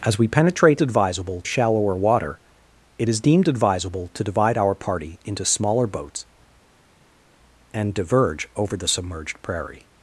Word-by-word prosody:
As 110 -2 +1
we 115 - +4
penetrate 160 +3 +4
advisable 95 - -1
shallower 110 -4 +1
water, 105 +4 +1 0.6
it 115 0 0
is 110 -2 0
deemed 170 +4 +5
advisable 95 - -1
to - - -5
divide 110 +2 +1
our 100 0 +2
party 90 -5 -7
into 100 -2 -7
smaller 110 +6 +2
boats, 100 - -9 1.5
and 105 -2 -3
diverge 100 -4 0
over 105 0 -3
the 85 -3 -3
submerged 90 -3 -3
prairie. - - -9
105 Hz, 140 wpm, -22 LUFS, 95-115 Hz, 1.5 s, deemed